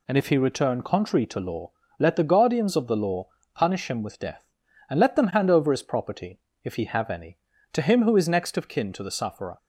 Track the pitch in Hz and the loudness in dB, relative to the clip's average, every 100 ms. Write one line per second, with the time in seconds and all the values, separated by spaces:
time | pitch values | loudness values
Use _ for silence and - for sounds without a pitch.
0 | - 135 - 143 131 - 139 123 - 190 | 0 -2 2 2 2 0 -2 -2 0 0
1 | 208 165 113 - 92 85 85 _ _ _ | 2 0 0 -4 -6 -8 -12 _ _ _
2 | 147 165 151 185 240 240 208 160 120 110 | 0 2 2 4 4 2 0 -2 -2 -2
3 | 98 92 95 _ _ - 170 185 - 117 | -2 -4 -8 _ _ -2 0 0 -4 -6
4 | 104 - 90 - _ _ _ _ _ 139 | -6 -8 -10 -10 _ _ _ _ _ 2
5 | 262 302 220 214 190 170 147 131 - 117 | 4 4 0 0 4 4 4 -2 -2 -6
6 | - 101 90 92 _ _ 120 - 107 113 | -4 -12 -14 -16 _ _ -8 -6 -2 -2
7 | 110 87 82 - _ _ _ - 143 247 | -4 -8 -12 -20 _ _ _ -4 2 4
8 | 226 208 165 170 - - - - 104 92 | 4 4 2 -2 -2 -8 -6 -6 -6 -8
9 | 98 - 107 - 92 90 | -10 -6 -8 -8 -12 -10